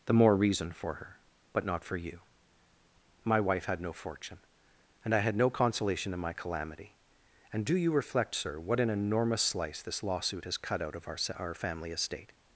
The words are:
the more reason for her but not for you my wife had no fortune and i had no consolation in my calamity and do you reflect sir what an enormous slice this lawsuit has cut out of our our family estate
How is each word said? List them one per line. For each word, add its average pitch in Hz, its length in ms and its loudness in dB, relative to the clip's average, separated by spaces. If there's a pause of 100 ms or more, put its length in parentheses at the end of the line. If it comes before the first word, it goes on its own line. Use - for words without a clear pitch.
the 120 80 2
more 113 220 10
reason 95 360 2
for 85 240 -6
her - 240 -16 (340)
but 110 120 0
not 90 180 -2
for - 140 -6
you 85 240 -8 (1000)
my 110 160 4
wife 95 260 0
had 92 160 -4
no 85 120 -6
fortune - 460 -12 (680)
and 110 80 2
i 110 60 4
had 104 160 2
no 123 140 4
consolation 104 640 0
in 87 60 -4
my 85 140 -2
calamity 80 640 -6 (580)
and 110 120 0
do 156 120 2
you 170 140 2
reflect 135 420 0
sir 76 260 -6
what 101 200 0
an 120 100 4
enormous 110 520 2
slice 82 400 -2
this - 220 -8
lawsuit 92 420 -2
has 87 120 -4
cut 92 240 -4
out 76 140 -6
of 82 120 -10
our 85 100 -8 (200)
our 87 160 -6
family 82 380 -6
estate 82 420 -6 (220)